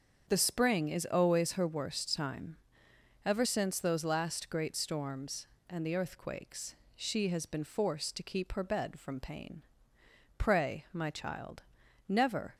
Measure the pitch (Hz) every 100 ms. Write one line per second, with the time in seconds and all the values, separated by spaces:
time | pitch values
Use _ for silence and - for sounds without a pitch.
0 | _ _ _ 190 - - 247 196 151 165
1 | - 180 180 170 170 - 175 156 135 -
2 | - - 139 120 170 156 _ _ - -
3 | _ _ 202 208 247 220 190 - 180 165
4 | 156 160 165 - - 160 156 - - 156
5 | 139 135 139 - - _ - 175 160 175
6 | 180 - - - - - - - - -
7 | - 226 196 175 - 156 151 - 202 151
8 | - - - 190 180 - 185 208 123 -
9 | - 135 - 151 - 160 - _ _ _
10 | - - _ _ - 185 135 151 - 175
11 | 151 - - - - - - - - -
12 | - 202 262 175 -